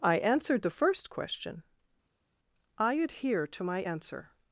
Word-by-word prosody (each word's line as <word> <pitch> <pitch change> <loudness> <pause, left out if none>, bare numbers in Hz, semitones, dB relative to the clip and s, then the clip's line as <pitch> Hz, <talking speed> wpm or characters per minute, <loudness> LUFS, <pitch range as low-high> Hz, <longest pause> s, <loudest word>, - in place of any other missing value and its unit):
I 170 -1 +6
answered 255 - +3
the 175 - +1
first 370 - +1
question, - - -6 1.2
I 225 +3 +4
adhere 270 - 0
to 170 - -9
my 180 +1 -1
answer. 170 -4 -7
220 Hz, 135 wpm, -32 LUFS, 175-285 Hz, 1.2 s, I